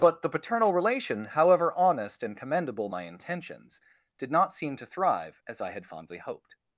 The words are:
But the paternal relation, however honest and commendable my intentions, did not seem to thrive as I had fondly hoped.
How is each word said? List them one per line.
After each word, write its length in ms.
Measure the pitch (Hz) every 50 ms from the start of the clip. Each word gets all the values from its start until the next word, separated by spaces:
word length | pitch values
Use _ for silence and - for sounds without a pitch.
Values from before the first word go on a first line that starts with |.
But 220 | 180 165 165 - -
the 60 | 160
paternal 440 | 160 156 - - 233 233 226 208 180
relation, 520 | 175 180 226 254 269 - - 120 104 107
however 520 | 107 - 151 160 180 180 170 170 160 -
honest 460 | 175 180 185 165 120 104 104 - - 123
and 120 | 107 104
commendable 540 | - - 131 151 180 170 131 110 107 104
my 160 | 101 95 90 90
intentions, 760 | 85 85 90 - - 175 175 - - 69 57 57 60 - - _ _ _ _ _ _ _
did 140 | _ 135 127
not 220 | 151 165 190 185 -
seem 240 | - 165 147 139
to 80 | - 123
thrive 580 | - - 180 190 175 117 87 80 80 - _ _
as 160 | - 117 -
I 100 | 104 90
had 140 | 87 101 90
fondly 340 | - 85 78 82 80 87 85
hoped. 360 | - 127 117 - _ _ - _ _ _ _